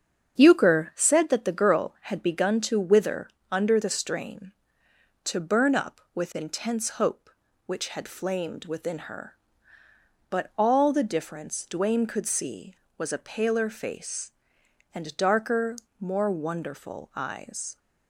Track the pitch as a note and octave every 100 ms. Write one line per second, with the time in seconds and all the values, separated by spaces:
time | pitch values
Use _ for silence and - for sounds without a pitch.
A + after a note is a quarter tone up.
0 | _ _ _ - D4+ E4+ G3 D#3+ E3 -
1 | - D4+ D#4+ A#3 F#3+ E3+ G3+ E3 - _
2 | - F#3+ F3 E3 F#3+ A3 A3 G#3+ F3+ G#3+
3 | - - - _ _ F#3 G#3 A3 G#3 -
4 | - E3 - - F#3+ _ _ _ _ _
5 | _ _ - F3+ E3 G#3+ C#4 B3+ - _
6 | _ - F3 D#3+ D#3 - A3+ A#3 A3 -
7 | G3+ - _ _ _ _ - F3+ - D#3+
8 | - - F#3 F#3 E3+ - - D#3+ E3 D#3+
9 | - - - _ _ _ _ - _ _
10 | _ _ _ F#3 - - A3 C4+ D4 D4
11 | G#3+ D#3+ - D#3 D#3 - - E3+ G3+ A#3
12 | A3 A3 G#3+ - D3 G2+ F#3 _ _ _
13 | D#3+ C#3+ - - A3+ A3+ A3 A3 A2 -
14 | - - - _ _ _ _ _ _ F3
15 | D#3 - F#3+ A3 A3 A3+ A3+ A#3+ _ _
16 | F3+ F#3+ G#3 F3 D3+ E3+ D3 C#3 - -
17 | - - C3 - - - - - _ _